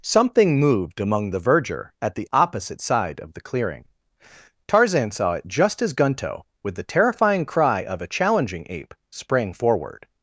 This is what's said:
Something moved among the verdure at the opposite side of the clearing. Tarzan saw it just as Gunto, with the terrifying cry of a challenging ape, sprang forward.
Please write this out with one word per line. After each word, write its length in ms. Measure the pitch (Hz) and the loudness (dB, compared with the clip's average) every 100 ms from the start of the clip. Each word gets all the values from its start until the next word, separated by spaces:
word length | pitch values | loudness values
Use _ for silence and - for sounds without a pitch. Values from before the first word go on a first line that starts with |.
Something 560 | - 214 247 - 196 139 | 2 2 4 4 4 6
moved 400 | 147 110 85 - | 4 2 0 -4
among 300 | 101 107 101 | 0 0 0
the 100 | 92 | -2
verdure 540 | 87 160 123 69 - _ | 2 2 0 -8 -10 _
at 140 | 110 | -6
the 140 | 110 - | -6 -2
opposite 480 | 131 170 101 - - | 0 2 -2 -10 -12
side 380 | - 120 90 76 | -2 -2 -2 -8
of 120 | 82 | -14
the 80 | - | -16
clearing. 440 | - 127 107 65 - _ _ _ - - - _ - | -6 -4 -4 -6 -18 _ _ _ -20 -20 -20 _ 0
Tarzan 440 | 208 233 170 110 | 2 4 2 -2
saw 220 | - 92 | -2 -2
it 140 | 85 87 | -2 -4
just 340 | 98 202 - | 0 0 0
as 120 | 226 | -4
Gunto, 500 | 135 143 135 82 - - _ | 2 0 0 -6 -10 -14 _
with 120 | 101 | -10
the 80 | 90 | -8
terrifying 640 | 87 165 233 - 214 196 | -2 2 2 2 0 0
cry 400 | 147 165 147 110 | -2 2 2 0
of 160 | - 90 | -4 -8
a 60 | 87 | -8
challenging 600 | - 185 220 117 90 - | -2 0 0 -2 -6 -10
ape, 260 | 85 - - _ | -12 -12 -20 _
sprang 420 | - - 131 104 | -20 -2 -2 -2
forward. 540 | 87 117 104 71 - - _ | 0 0 0 -2 -14 -20 _